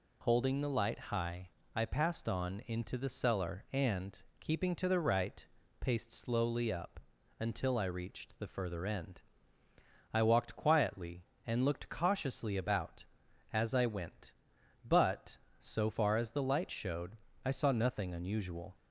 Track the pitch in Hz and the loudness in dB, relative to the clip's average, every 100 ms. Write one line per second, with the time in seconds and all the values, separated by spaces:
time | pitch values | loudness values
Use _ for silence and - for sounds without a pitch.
0 | _ _ - 120 131 135 147 131 104 127 | _ _ 2 2 2 -2 0 0 0 -2
1 | - 98 101 87 90 _ _ 113 113 143 | -4 -2 -2 -6 -12 _ _ -4 -2 0
2 | 165 165 - 92 90 98 - 113 117 127 | 0 -2 -2 -2 -2 -4 -4 -4 -2 -4
3 | 131 - 123 104 87 92 - 135 135 95 | -4 0 0 2 -2 -6 -6 0 0 0
4 | 95 - - _ - 160 180 170 180 180 | -4 -10 -20 _ -4 -2 0 0 0 2
5 | 151 95 95 - - - _ _ - 117 | 2 2 0 -6 -20 -20 _ _ -2 -2
6 | - - - 117 117 117 117 87 87 - | -2 -10 0 2 2 0 0 -2 -6 -14
7 | - _ _ _ 113 - 131 123 95 90 | -20 _ _ _ -4 0 0 2 0 -2
8 | 90 - - - 98 - 90 85 92 104 | -6 -10 -16 -10 -8 -4 -4 -2 -2 -2
9 | 87 90 _ _ _ _ _ - - - | -6 -14 _ _ _ _ _ -20 -20 -20
10 | _ 113 110 117 - - 147 156 101 - | _ 4 6 6 4 -2 4 4 4 0
11 | 87 87 - _ - 117 135 147 - - | -8 -8 -16 _ -2 2 2 0 -6 -2
12 | 175 202 135 - 113 98 92 98 80 - | 0 0 -4 -4 -2 -2 0 0 0 -12
13 | - _ _ - - 110 113 127 123 104 | -20 _ _ -20 -4 -2 0 2 0 -2
14 | 87 - - _ _ _ _ _ 117 170 | -6 -10 -20 _ _ _ _ _ 2 4
15 | 104 98 - - - - - - 107 - | 4 0 -8 -18 -20 -16 -6 0 0 2
16 | 104 110 117 143 135 143 185 - 95 85 | 2 2 0 -2 0 0 -2 -6 -4 -2
17 | 90 110 - - 131 139 143 120 120 - | -4 -10 -20 -6 -4 2 2 4 2 0
18 | 92 87 90 107 92 85 87 - _ | -4 -2 -2 -2 -2 -6 -8 -14 _